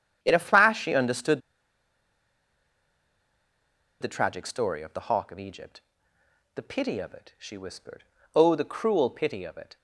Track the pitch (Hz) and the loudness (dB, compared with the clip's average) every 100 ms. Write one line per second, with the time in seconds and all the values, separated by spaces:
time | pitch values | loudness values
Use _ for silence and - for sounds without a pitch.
0 | _ _ - 165 - 202 220 220 - 139 | _ _ 2 2 6 6 6 2 0 0
1 | 123 120 - 147 _ _ _ _ _ _ | 0 -2 0 0 _ _ _ _ _ _
2 | _ _ _ _ _ _ _ _ _ _ | _ _ _ _ _ _ _ _ _ _
3 | _ _ _ _ _ _ _ _ _ _ | _ _ _ _ _ _ _ _ _ _
4 | 117 - 101 90 - - 110 78 78 92 | -10 -2 -2 -2 -10 -4 -4 -4 -8 -12
5 | - 107 - 90 98 - - - _ _ | -2 -2 -2 -14 -14 -14 -20 -20 _ _
6 | _ _ _ _ _ - - - 277 117 | _ _ _ _ _ -14 -8 -4 -4 -6
7 | 85 - - _ - 101 92 - - - | -8 -14 -20 _ -16 -12 -12 -14 -18 -20
8 | _ _ _ 151 165 156 139 - 220 196 | _ _ _ 6 6 4 -2 -2 0 2
9 | 120 - - 104 85 80 - - | 0 0 -6 -4 -12 -14 -18 -20